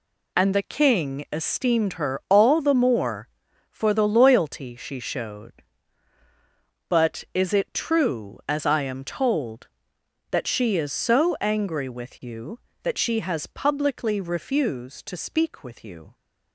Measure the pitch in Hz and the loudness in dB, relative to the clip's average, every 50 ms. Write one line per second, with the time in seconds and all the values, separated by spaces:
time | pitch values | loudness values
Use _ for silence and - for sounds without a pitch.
0 | _ _ _ _ _ _ _ 190 190 196 190 202 - _ - - 302 277 240 185 | _ _ _ _ _ _ _ 0 2 2 2 0 -2 _ -2 2 2 4 4 2
1 | 151 135 135 139 - _ - 160 - - - - - 247 240 226 214 190 - - | 0 -2 -4 -6 -6 _ -6 -6 -4 -6 -6 -2 0 0 2 2 0 -2 -2 -2
2 | 156 131 131 - _ _ 202 202 214 247 302 330 269 285 277 247 240 254 247 196 | -4 -2 -2 -4 _ _ 6 6 8 6 4 4 4 2 4 4 4 4 4 2
3 | 135 120 107 101 113 _ _ _ _ _ _ _ _ _ _ _ - 214 202 214 | 2 0 -2 -4 -10 _ _ _ _ _ _ _ _ _ _ _ 0 2 2 2
4 | 208 208 208 233 254 269 262 208 160 147 - - 143 120 120 123 - - 143 127 | 2 4 6 6 8 8 8 6 4 0 -6 -10 -10 -10 -10 -12 -10 -8 -8 -8
5 | - - - 139 117 107 107 104 107 101 _ - _ _ _ _ _ _ _ _ | -6 -6 -6 -6 -6 -6 -8 -10 -14 -16 _ -20 _ _ _ _ _ _ _ _
6 | _ _ _ _ _ _ _ _ _ _ _ _ _ _ _ _ _ _ 180 165 | _ _ _ _ _ _ _ _ _ _ _ _ _ _ _ _ _ _ 2 2
7 | 160 160 - - - _ _ - 190 170 208 202 196 _ _ - - - 320 330 | 2 2 0 -6 -16 _ _ -2 -2 2 0 0 0 _ _ -8 -4 0 0 2
8 | 302 208 131 113 104 101 - - _ - 151 156 - 151 151 151 139 135 131 131 | 2 0 -2 -4 -8 -12 -14 -12 _ -6 -6 -2 2 2 2 2 0 -4 -6 -8
9 | 135 - - - 269 254 214 160 131 113 110 117 - _ _ _ _ _ _ _ | -10 -10 -4 -2 0 0 0 0 -2 -6 -10 -12 -16 _ _ _ _ _ _ _
10 | _ _ _ _ _ _ - 170 - - - - 254 233 202 175 147 143 - - | _ _ _ _ _ _ -4 -2 -2 -2 -2 0 0 0 2 0 -2 -2 -6 -6
11 | - - 233 262 320 359 339 - - 208 214 214 208 185 165 147 135 131 120 120 | 0 2 2 4 4 2 0 -2 -2 -2 0 0 -2 -2 -2 -4 -4 -4 -6 -8
12 | 120 - - - - 123 117 113 113 147 226 - _ _ _ _ _ 170 - - | -10 -10 -10 -12 -10 -10 -8 -8 -8 -10 -12 -12 _ _ _ _ _ -4 -2 -2
13 | - - 233 220 160 185 175 156 - - _ - - 285 285 277 285 285 - - | -2 0 -2 -2 0 -2 -4 -4 -6 -10 _ -2 0 0 0 2 0 -2 -2 0
14 | - 220 214 202 180 170 175 170 - - 262 294 285 214 139 123 123 131 - - | -4 -2 -2 -2 -2 -2 -4 -4 -4 -2 -2 0 0 0 -2 -4 -8 -12 -16 -16
15 | - - 190 165 - - _ 311 330 - - - - 123 113 - - 107 90 80 | -12 -12 -10 -10 -10 -4 _ -2 -2 -2 -4 -14 -14 -14 -14 -12 -14 -12 -12 -12
16 | 78 92 _ _ _ _ _ _ _ _ | -14 -18 _ _ _ _ _ _ _ _